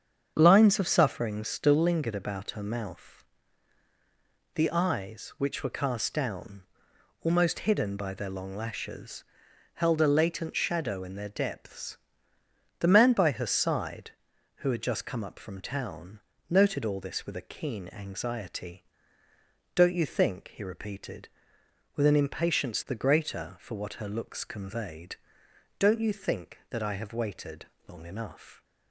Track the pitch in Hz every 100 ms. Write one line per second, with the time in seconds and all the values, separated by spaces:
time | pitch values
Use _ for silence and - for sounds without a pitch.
0 | _ _ _ - 165 196 220 - 175 -
1 | 147 - 117 104 110 - 147 147 170 170
2 | 120 98 101 98 - - 101 117 101 80
3 | - - _ _ _ _ _ _ _ _
4 | _ _ _ _ _ - 156 170 180 120
5 | 98 104 - - 139 - 123 - 139 120
6 | - 156 127 92 - 98 - _ _ _
7 | _ _ 165 175 175 - - 180 104 98
8 | 98 95 101 95 95 95 113 - - 90
9 | 110 - _ _ _ _ _ - 170 156
10 | 151 147 170 - 160 - - 175 135 95
11 | 92 98 104 - 127 - - - - -
12 | _ _ _ _ _ _ _ _ 170 202
13 | 254 226 165 123 120 - - 139 82 -
14 | - _ _ _ _ _ 139 117 127 -
15 | - 123 101 - - 98 - 139 117 80
16 | 87 107 _ _ _ 180 202 - 113 98
17 | 90 - - 95 - - 151 110 90 107
18 | 98 98 120 120 92 - 87 87 _ _
19 | _ _ _ _ _ _ _ - 180 175
20 | 156 - 151 92 - - 95 92 107 98
21 | - 92 - _ _ _ _ _ _ -
22 | 147 147 139 - 170 - 127 107 - 123
23 | 131 156 - 90 80 90 - 104 101 -
24 | 104 107 - - - 107 98 113 101 78
25 | 87 - _ _ _ _ _ _ 202 220
26 | 226 202 - 104 82 - _ 120 107 98
27 | 101 117 110 95 82 78 - _ - 85
28 | 85 101 107 - - - _ _ _